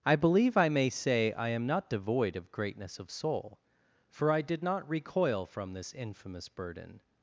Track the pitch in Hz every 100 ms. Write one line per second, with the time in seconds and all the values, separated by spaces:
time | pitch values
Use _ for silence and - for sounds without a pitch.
0 | - 151 165 185 247 220 165 147 131 -
1 | 139 120 110 - 117 117 120 170 - 107
2 | 95 127 107 87 87 - 104 107 95 -
3 | 95 - 156 120 107 101 _ _ _ _
4 | _ - 151 156 147 165 175 190 147 160
5 | - 185 165 104 90 - 95 92 87 139
6 | 117 101 98 90 - - 90 85 85 98
7 | _ _